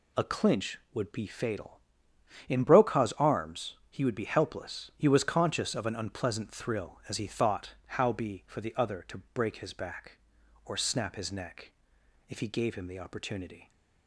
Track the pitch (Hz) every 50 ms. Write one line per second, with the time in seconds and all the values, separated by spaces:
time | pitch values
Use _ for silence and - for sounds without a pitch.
0 | _ _ _ - 110 - - - - 214 147 98 - - - - _ _ _ 117
1 | 101 - - - 107 95 - - 127 117 104 - - - - _ _ _ _ _
2 | _ _ _ _ _ _ - - - - 135 127 123 104 156 208 220 - - 151
3 | 123 101 - - 143 156 131 90 80 78 82 - - - - _ _ _ - -
4 | 139 127 104 117 127 - - 156 160 - - - - - - - - - _ -
5 | - 147 135 135 - - - 170 170 160 - - 101 - - 127 107 113 113 113
6 | 110 101 - - - 127 104 110 104 - - - - - 113 104 87 80 - -
7 | - - 92 107 104 92 - - 127 110 98 92 - - - - _ - - -
8 | 127 123 110 107 117 104 98 90 _ _ - 117 101 113 - - 120 101 101 87
9 | - - - 101 - _ _ 127 117 107 - - 107 92 - - 95 90 82 -
10 | - - - _ _ _ _ _ _ _ - _ _ - 104 - - - - 127
11 | 107 92 - - 92 85 98 98 90 82 - - - - _ _ _ _ _ _
12 | _ _ _ _ _ _ 233 - 123 104 - 120 117 113 - 104 90 90 92 95
13 | 87 - - 104 - - 110 95 90 85 - - - _ _ _ _ _ _ _
14 | _